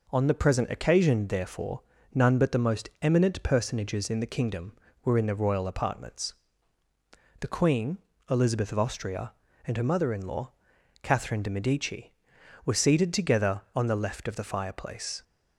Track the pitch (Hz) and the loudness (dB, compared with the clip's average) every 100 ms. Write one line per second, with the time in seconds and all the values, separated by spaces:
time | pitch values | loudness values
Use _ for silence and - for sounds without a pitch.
0 | _ 131 135 147 147 127 113 - - 180 | _ 0 2 4 2 2 0 -2 2 4
1 | 165 113 98 95 90 - 95 92 _ _ | 4 2 0 -4 -4 -8 -8 -8 _ _
2 | _ 131 127 127 131 131 117 110 - _ | _ 2 4 4 2 2 0 0 -6 _
3 | 151 170 190 185 - 131 - 113 104 107 | 2 4 4 0 0 0 0 -4 -4 -4
4 | 101 113 117 - 117 98 90 - _ _ | -2 -4 -4 -2 -2 -4 -10 -18 _ _
5 | - 117 107 101 104 98 92 - 110 - | 0 2 2 0 0 0 -2 -2 -4 -4
6 | 58 - - _ _ _ _ _ _ _ | -14 -10 -10 _ _ _ _ _ _ _
7 | _ _ _ _ - - 170 127 113 185 | _ _ _ _ -8 2 2 2 -2 -6
8 | _ _ - 123 123 110 101 107 113 - | _ _ -2 2 2 0 -2 0 -2 -2
9 | 98 92 113 _ _ _ - 113 120 180 | -6 -6 -8 _ _ _ -6 -2 0 0
10 | 143 104 92 85 127 _ _ _ _ _ | 0 -2 -4 -6 -8 _ _ _ _ _
11 | - 131 - 110 101 98 117 139 - - | 0 0 0 -4 -2 -2 -2 -2 -4 -10
12 | - _ _ _ - - - 113 143 156 | -16 _ _ _ -20 -6 -2 2 4 4
13 | 180 170 170 113 101 98 _ 131 120 107 | 4 0 2 2 2 -2 _ -2 0 0
14 | 104 - - 107 107 98 95 - - 107 | -2 -6 -8 -8 -6 -6 -6 -10 -12 -10
15 | - - _ _ _ | -10 -12 _ _ _